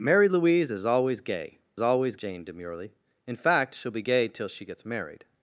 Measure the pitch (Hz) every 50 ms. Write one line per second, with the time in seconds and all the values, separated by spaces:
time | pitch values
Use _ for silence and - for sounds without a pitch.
0 | 113 139 175 202 202 196 185 175 170 170 170 175 165 127 110 95 95 117 120 127
1 | 127 131 127 107 - - 101 85 76 71 - _ _ _ _ 98 117 120 127 127
2 | 131 127 107 - - 101 92 87 82 92 85 87 87 87 85 85 95 107 _ _
3 | _ _ _ _ _ - 120 - - 165 175 151 135 - - - - 123 107 113
4 | 101 123 123 127 117 110 - - 110 95 - - 101 92 87 - _ 107 117 110
5 | 87 73 78 80 - _ _ _